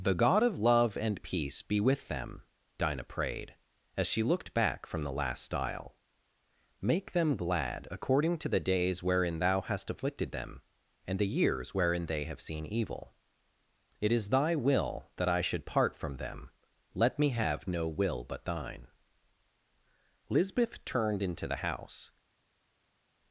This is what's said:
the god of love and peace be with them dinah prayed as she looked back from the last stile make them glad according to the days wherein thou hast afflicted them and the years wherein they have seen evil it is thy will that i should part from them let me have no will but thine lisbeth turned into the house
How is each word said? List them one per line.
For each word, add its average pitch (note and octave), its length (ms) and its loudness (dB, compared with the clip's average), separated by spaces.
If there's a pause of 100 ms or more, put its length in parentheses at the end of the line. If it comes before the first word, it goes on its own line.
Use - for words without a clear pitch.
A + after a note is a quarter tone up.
the F#2+ 120 4
god C3 260 4
of A3+ 160 2
love A#2+ 400 4
and G#2 240 0
peace D2 400 -2
be G#2 180 0
with B2+ 280 2
them A1 360 -6 (360)
dinah D2+ 240 0
prayed A#1+ 500 -6 (420)
as F#2+ 120 0
she - 160 2
looked D#3 280 0
back - 360 0
from D#2+ 160 -2
the C#2+ 80 -2
last C2+ 320 -2
stile G#1+ 560 -4 (800)
make D3 320 -2
them D#3 240 2
glad E2 560 -2
according D3+ 460 0
to D3 100 -4
the G#2 140 2
days F2+ 420 2
wherein F2+ 360 2
thou F#2+ 200 2
hast F#2+ 300 -4
afflicted F#2 420 -4
them A1 300 -8 (440)
and F#2 140 -2
the G2+ 80 4
years G2 460 0
wherein F2 320 2
they D#2 180 -2
have C#2+ 160 -6
seen D#2 240 -4
evil G#2+ 480 -4 (880)
it G#2+ 120 2
is G#2+ 180 2
thy D3 260 2
will G#2 600 0
that F2 100 2
i F2 140 2
should E2+ 240 -2
part - 280 0
from C#2+ 220 -6
them G#1+ 360 -8 (420)
let A#2 260 2
me D3 100 4
have F#2 380 -2
no E2+ 180 0
will D#2+ 380 0
but C2 220 -8
thine A#1+ 420 -6 (1400)
lisbeth F#3+ 560 2
turned G#2+ 360 0
into F2+ 240 -2
the C2+ 120 -2
house - 540 -6 (1200)